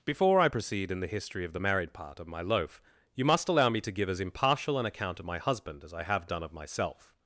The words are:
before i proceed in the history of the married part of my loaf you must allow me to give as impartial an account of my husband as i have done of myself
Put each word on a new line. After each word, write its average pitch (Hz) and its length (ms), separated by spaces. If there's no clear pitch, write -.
before 190 360
i 165 100
proceed 101 420
in 92 100
the 92 60
history 95 380
of 85 80
the 90 80
married 95 340
part 76 280
of 82 80
my 82 120
loaf 90 400
you 131 80
must 156 240
allow 147 200
me 113 120
to 110 100
give 98 180
as 92 120
impartial 135 580
an 120 80
account 95 320
of 82 80
my 87 140
husband 85 440
as 78 100
i 82 100
have 92 240
done 85 160
of 76 100
myself 80 640